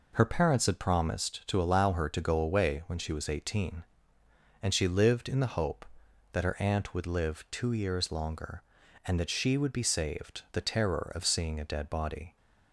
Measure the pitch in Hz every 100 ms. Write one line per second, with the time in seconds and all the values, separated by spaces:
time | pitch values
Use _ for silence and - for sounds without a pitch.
0 | _ - 113 - 175 131 - 90 - 87
1 | 80 - - - - 98 85 92 98 85
2 | 78 - 82 80 80 98 85 71 - 87
3 | - 76 - 76 - 107 90 85 - _
4 | _ _ _ _ _ _ 98 - 92 92
5 | 110 120 - 135 127 - 76 - - -
6 | - - _ 87 90 - 101 101 - 90
7 | 87 87 80 78 - - 120 117 98 92
8 | 90 80 80 80 - - _ _ - -
9 | - 87 85 - 131 135 143 123 117 -
10 | 76 76 - - - 90 - 113 104 76
11 | - - - - 82 78 76 76 73 80
12 | 78 76 80 _ _ _ _